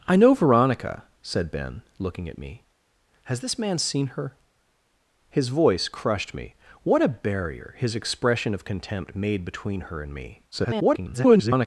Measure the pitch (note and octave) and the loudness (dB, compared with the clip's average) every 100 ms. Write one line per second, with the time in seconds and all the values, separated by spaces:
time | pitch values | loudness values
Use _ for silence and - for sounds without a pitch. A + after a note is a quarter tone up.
0 | - F#3 A#3+ C4+ D#3+ A#2 C3 A#2+ - - | 4 6 8 8 6 6 6 2 -4 -10
1 | - _ - G2+ E2 D2 C2 B1+ _ _ | -14 _ -4 -2 -2 -4 -6 -10 _ _
2 | F#2 - E2 - C#2 - _ _ _ _ | -6 -6 -10 -10 -14 -14 _ _ _ _
3 | _ _ - B2 B3+ - G#3+ F3 - C#3+ | _ _ -8 -6 -6 -4 -2 -2 -2 -2
4 | C#3 - C#3 _ _ _ _ _ _ _ | -2 -6 -10 _ _ _ _ _ _ _
5 | _ _ _ D3+ B2 C#3 D3 F2+ - - | _ _ _ -2 0 4 4 4 -4 -4
6 | A#2 G#2 - C#2 A#1+ _ - - E3 C#4+ | -2 -2 -4 -10 -14 _ -20 -8 0 2
7 | C#4+ A#2 G#2+ G2 E2+ - - - B2 A2 | 2 0 -4 -4 -6 -8 -16 -6 -4 -4
8 | - - B2 A#2 A#2+ G2 - G2 - G2+ | -8 -2 0 0 -2 -6 -6 -8 -6 -8
9 | - F#2+ G#2 G2+ F2+ - G#2+ G2 - D#2+ | -8 -6 -2 -4 -6 -8 -8 -8 -8 -10
10 | D2 C#2+ B1+ - _ - - A3 B3 D4+ | -10 -12 -14 -18 _ -4 -2 0 0 0
11 | - - B3+ G#3+ G#3 B3+ | -4 2 6 6 6 0